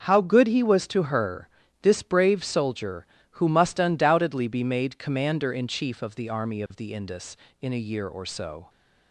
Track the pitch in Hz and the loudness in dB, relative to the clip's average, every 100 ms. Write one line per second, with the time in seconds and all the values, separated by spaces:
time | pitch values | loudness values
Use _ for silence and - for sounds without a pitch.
0 | - 202 175 220 226 247 233 190 - 196 | 4 2 6 4 6 2 4 2 2 -2
1 | 143 139 101 90 - _ _ _ 190 214 | 0 -2 -2 -6 -16 _ _ _ 2 2
2 | - 180 185 202 - 165 139 117 101 87 | 2 2 4 2 -2 -2 -2 -4 -8 -8
3 | - _ _ - 170 156 175 - 175 160 | -14 _ _ -2 2 4 4 2 0 2
4 | 147 165 170 131 120 123 123 127 131 - | 4 4 2 -2 -4 -2 -2 -2 -4 -6
5 | - 135 143 156 139 127 123 - 139 117 | -4 -2 -2 -2 -2 -4 -6 -4 -6 -6
6 | 110 113 113 110 113 107 104 - 107 104 | -10 -8 -6 -4 -4 -6 -8 -10 -10 -8
7 | 95 90 - - _ _ 131 123 107 107 | -10 -10 -14 -20 _ _ -8 -6 -6 -6
8 | 98 85 90 - 85 78 90 _ _ _ | -6 -8 -10 -10 -10 -12 -18 _ _ _
9 | _ | _